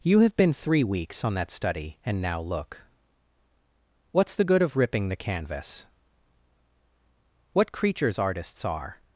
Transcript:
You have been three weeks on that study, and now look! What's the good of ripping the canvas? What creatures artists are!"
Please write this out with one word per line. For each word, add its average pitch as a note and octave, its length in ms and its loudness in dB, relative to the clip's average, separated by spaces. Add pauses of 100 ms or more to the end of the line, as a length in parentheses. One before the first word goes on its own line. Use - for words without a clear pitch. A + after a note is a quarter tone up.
You G3+ 180 6
have A3+ 140 4
been F#3 160 4
three D3+ 320 0
weeks F#2+ 400 -4
on G#2+ 120 -2
that F2+ 160 -4
study, D#2 520 -6
and G2+ 160 -2
now E2+ 220 -4
look! E2+ 400 -8 (1300)
What's F#3+ 200 2
the G3+ 120 2
good F#3 180 4
of D#3+ 160 0
ripping A2+ 320 2
the F#2+ 60 -2
canvas? D#2 720 -6 (1700)
What G#3 180 2
creatures D3+ 480 0
artists F#2 440 -4
are!" D#2 380 -6 (160)